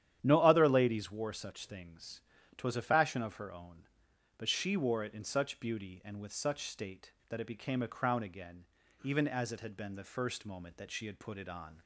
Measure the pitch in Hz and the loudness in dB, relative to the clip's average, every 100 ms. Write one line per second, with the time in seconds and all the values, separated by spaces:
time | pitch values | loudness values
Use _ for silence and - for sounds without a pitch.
0 | _ _ 131 160 165 160 151 131 127 110 | _ _ 6 10 10 10 8 8 4 2
1 | 101 104 110 104 101 - - 101 85 82 | -4 -6 -6 -6 -10 -12 -12 -12 -14 -16
2 | - - _ _ _ - 127 117 - 156 | -16 -18 _ _ _ -6 -2 -2 4 4
3 | 151 131 110 - 101 87 87 85 - _ | 6 0 -6 -8 -12 -12 -16 -18 -20 _
4 | _ _ _ _ 113 - 185 202 131 113 | _ _ _ _ -4 -2 0 0 2 0
5 | 104 107 107 139 143 - 117 110 98 92 | -2 -8 -2 0 0 -4 -4 -4 -6 -12
6 | 104 101 101 - 147 143 - - 98 92 | -12 -10 -8 -4 -4 -4 -10 -8 -10 -10
7 | - _ _ 113 110 110 - 131 117 - | -20 _ _ -8 -8 -8 -4 -2 -2 -2
8 | 127 120 104 92 87 87 - _ _ _ | 0 0 -4 -10 -14 -16 -20 _ _ _
9 | 135 143 147 127 120 110 113 98 101 98 | -2 0 0 -2 -4 -6 -8 -8 -8 -8
10 | 95 - 123 - 104 92 85 - 98 - | -8 -4 -4 -4 -10 -10 -12 -14 -10 -8
11 | 110 101 - 98 90 87 80 80 | -8 -10 -10 -10 -8 -10 -12 -16